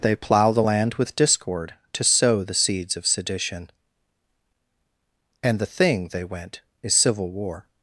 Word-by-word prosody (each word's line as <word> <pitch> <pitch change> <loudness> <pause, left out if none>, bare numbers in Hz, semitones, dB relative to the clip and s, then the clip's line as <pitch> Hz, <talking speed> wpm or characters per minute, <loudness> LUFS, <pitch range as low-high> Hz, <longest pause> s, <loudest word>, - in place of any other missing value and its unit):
They 110 -2 +1
plow 105 +1 +2
the 115 0 +1
land 110 +1 0
with 125 0 -4
discord 90 - 0 0.2
to - - -5
sow 115 -6 +4
the 95 - -11
seeds 95 -1 0
of 85 - -13
sedition. 95 -2 -2 1.7
And 120 -4 0
the 105 - -3
thing 125 - -1
they 90 +1 -8
went 90 0 -13 0.2
is - - 0
civil 100 -7 +3
war. 95 -6 -11
100 Hz, 155 wpm, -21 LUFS, 90-110 Hz, 1.7 s, sow